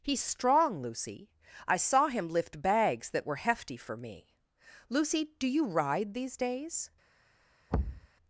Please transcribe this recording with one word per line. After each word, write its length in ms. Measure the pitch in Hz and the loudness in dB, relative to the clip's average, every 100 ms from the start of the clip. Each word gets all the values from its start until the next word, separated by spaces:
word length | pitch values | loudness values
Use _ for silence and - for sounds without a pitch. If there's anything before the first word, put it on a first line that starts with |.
"He's 200 | - 269 | -2 -2
strong, 580 | - - 247 285 320 165 | -2 0 4 6 4 0
Lucy. 540 | 123 113 - 101 208 _ - - - | -6 -6 -10 -10 -16 _ -20 -10 -2
I 100 | 175 | 0
saw 300 | - 262 302 | 4 4 4
him 200 | 240 170 | 0 0
lift 340 | 165 165 156 | 0 0 -2
bags 480 | 185 220 202 117 - | 2 4 4 2 -2
that 140 | 151 | -2
were 220 | 131 143 226 | -2 -2 0
hefty 300 | 233 - 123 | -2 -4 -12
for 180 | - | -8
me... 440 | 113 120 87 _ _ _ _ - - _ | -10 -10 -14 _ _ _ _ -20 -20 _
Lucy, 460 | 262 302 320 311 _ | -2 0 -2 -4 _
do 100 | 262 | 0
you 180 | 285 | 2
ride 480 | 269 160 143 151 214 | 2 2 2 0 -2
these 220 | 220 254 | -6 -8
days?" 560 | - 247 254 320 - - _ _ _ _ _ _ _ _ - - - - _ | -4 -4 -4 -6 -8 -8 _ _ _ _ _ _ _ _ -2 -2 -8 -20 _